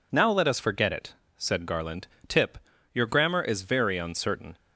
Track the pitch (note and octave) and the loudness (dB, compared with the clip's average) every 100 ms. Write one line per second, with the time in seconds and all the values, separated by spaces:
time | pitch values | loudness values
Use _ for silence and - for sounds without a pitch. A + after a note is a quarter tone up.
0 | _ C#3 A3 G3+ D#3 A#2+ A2+ G2+ G#2 D#2+ | _ 2 4 4 2 2 -2 0 0 0
1 | - - _ _ - F#2 F2 E2 D#2+ D#2+ | -10 -20 _ _ -4 -2 -2 -4 -4 -8
2 | - _ - D#3+ A2+ - _ _ _ B2 | -12 _ 0 0 0 -6 _ _ _ -2
3 | A2+ C#3+ D#3+ F3+ - G2+ F#2+ C3 A2 F2+ | 2 2 2 0 -2 -4 0 0 2 0
4 | E2+ F2 - F#2+ D#2 E2 _ | -4 -4 -4 -4 -8 -18 _